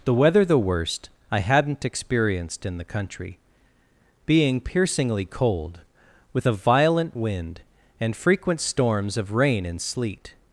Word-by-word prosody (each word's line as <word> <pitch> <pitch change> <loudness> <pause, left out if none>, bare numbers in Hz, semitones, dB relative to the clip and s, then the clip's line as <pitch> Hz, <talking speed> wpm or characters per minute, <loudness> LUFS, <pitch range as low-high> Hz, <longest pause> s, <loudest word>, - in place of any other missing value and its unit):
The 130 - +2
weather 155 - +6
the 170 -6 +4
worst 90 -8 -2 0.2
I 105 - 0
hadn't 140 +4 +2
experienced 100 -10 -2
in 90 -3 -6
the 85 - -10
country, 90 0 -9 0.9
being 145 -5 +4
piercingly 145 - 0
cold, 85 - -3 0.5
with 130 0 0
a 125 - +5
violent 145 - +3
wind 90 -8 -6 0.4
and 115 -1 -2
frequent 180 - +1
storms 110 -8 0
of 105 -1 -5
rain 120 -8 +2
and 85 0 -8
sleet. 105 +3 -6
115 Hz, 135 wpm, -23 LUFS, 95-140 Hz, 0.9 s, weather